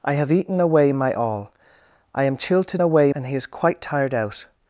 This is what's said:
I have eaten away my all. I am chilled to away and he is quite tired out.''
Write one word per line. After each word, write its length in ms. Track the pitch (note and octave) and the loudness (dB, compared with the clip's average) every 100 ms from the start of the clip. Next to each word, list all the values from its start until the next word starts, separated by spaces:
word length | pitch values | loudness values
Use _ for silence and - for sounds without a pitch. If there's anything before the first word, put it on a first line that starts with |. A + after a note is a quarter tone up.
I 100 | - | -2
have 180 | C#3+ C#3+ | -2 0
eaten 280 | F3 - F#3 | 0 0 -2
away 340 | F3 D#3 C#3+ | 2 4 4
my 200 | C#3 C3 | 2 -2
all. 400 | - A#2 G#2+ G2+ _ _ _ _ _ _ | -2 -2 -4 -10 _ _ _ _ _ _
I 80 | - | -2
am 120 | C3+ | -2
chilled 320 | C3+ - F3+ F#3 | -2 0 0 0
to 100 | F3 | 0
away 340 | F3 D#3+ C#3+ | 2 4 4
and 100 | C#3+ | 2
he 100 | B2+ | -4
is 120 | C3+ - | -4 -6
quite 340 | - - - | 0 0 0
tired 320 | - D3 C3+ | -4 -2 -2
out.'' 340 | B2+ G#2 - - _ | -2 -4 -6 -16 _